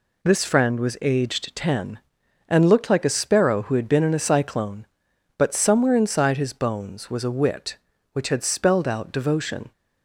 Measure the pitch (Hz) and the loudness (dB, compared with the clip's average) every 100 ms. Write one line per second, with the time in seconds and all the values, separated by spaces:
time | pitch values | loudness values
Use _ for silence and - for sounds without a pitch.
0 | _ _ 170 - - 143 120 120 123 - | _ _ 0 2 2 2 2 0 -4 -2
1 | 143 131 120 - - - 165 127 98 107 | -2 0 -2 -4 -8 -6 -2 -2 -4 -12
2 | _ _ _ _ _ 165 170 220 - 185 | _ _ _ _ _ 4 6 4 4 0
3 | 139 - - 214 156 104 104 127 117 147 | 0 -4 2 2 4 0 0 -2 2 2
4 | 160 156 - 147 143 120 104 101 - _ | 2 -2 2 0 0 -4 -6 -10 -18 _
5 | _ _ _ - 143 - - 220 254 247 | _ _ _ -2 -2 2 2 4 4 2
6 | 214 - 139 135 135 - 120 107 98 98 | 2 0 0 0 -4 -4 -4 -4 -8 -12
7 | - 120 123 123 139 - - - _ _ | -8 -6 -4 -2 -2 -2 -12 -16 _ _
8 | _ 143 - 127 - - 185 185 147 110 | _ -8 -4 -4 -4 0 2 2 0 -6
9 | - 135 135 156 - - - _ _ _ | -6 -4 -2 -2 -4 -10 -12 _ _ _